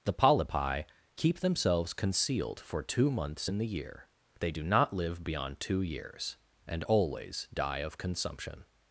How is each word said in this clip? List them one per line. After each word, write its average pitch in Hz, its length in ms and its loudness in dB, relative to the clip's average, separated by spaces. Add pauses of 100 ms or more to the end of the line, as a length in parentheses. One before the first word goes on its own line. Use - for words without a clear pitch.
The 98 80 2
polypi 76 720 4 (300)
keep - 260 2
themselves 90 520 2
concealed 95 640 0
for - 220 -4
two 139 300 2
months 76 380 -2
in 101 120 0
the 113 80 0
year; 82 420 -8 (300)
they 85 140 0
do 76 100 -4
not 107 300 4
live 85 320 -2
beyond 69 340 -4
two 95 240 0
years, - 540 -6 (300)
and 85 180 -4
always 82 720 0
die 69 260 -2
of 78 180 -6
consumption. - 680 -6 (260)